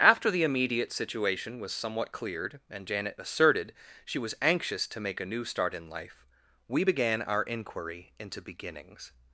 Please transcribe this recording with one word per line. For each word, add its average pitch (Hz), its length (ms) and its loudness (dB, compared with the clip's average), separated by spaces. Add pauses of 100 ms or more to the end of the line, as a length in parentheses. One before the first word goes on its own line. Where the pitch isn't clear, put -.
After 202 300 8
the 180 100 2
immediate 127 500 2
situation 110 680 -2
was 101 120 -6
somewhat 113 400 -4
cleared 98 480 -6 (120)
and 98 160 -10
Janet 101 320 -2
asserted 107 520 4 (320)
she - 140 -6
was 117 240 -2
anxious 151 460 2
to - 120 -8
make 101 200 -2
a 92 80 -4
new 117 180 -2
start 90 300 0
in 82 160 -10
life, - 340 -10 (420)
we 143 160 2
began 123 400 2
our 104 220 0
inquiry 87 760 -8
into 104 220 -10
beginnings. 90 720 -12 (220)